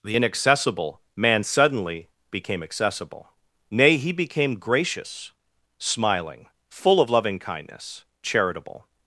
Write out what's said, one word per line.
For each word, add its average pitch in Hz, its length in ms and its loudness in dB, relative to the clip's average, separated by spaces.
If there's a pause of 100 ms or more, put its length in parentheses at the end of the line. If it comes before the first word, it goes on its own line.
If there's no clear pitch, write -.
The 107 140 -2
inaccessible 117 840 0 (140)
Man 110 280 2
suddenly 101 680 0 (200)
became 95 320 -6
accessible. - 720 -6 (380)
Nay, 143 280 6
he 151 140 -4
became 147 480 -2
gracious, - 720 -4 (460)
smiling, 87 680 -2 (240)
full 185 300 4
of 120 100 4
loving 107 300 2
kindness, - 640 -12 (180)
charitable. 90 680 -2 (180)